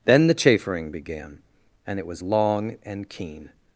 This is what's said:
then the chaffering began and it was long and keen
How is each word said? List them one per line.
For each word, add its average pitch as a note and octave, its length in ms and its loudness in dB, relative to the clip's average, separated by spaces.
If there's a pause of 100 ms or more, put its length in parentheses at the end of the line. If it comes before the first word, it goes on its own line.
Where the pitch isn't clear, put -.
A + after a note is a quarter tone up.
then D3 220 6
the E3 60 4
chaffering F#2 600 2
began D#2 480 -12 (460)
and G2+ 120 -6
it F2+ 80 -8
was F2 180 -10
long G#2+ 600 0
and G2+ 260 -10
keen D#2 400 -12 (260)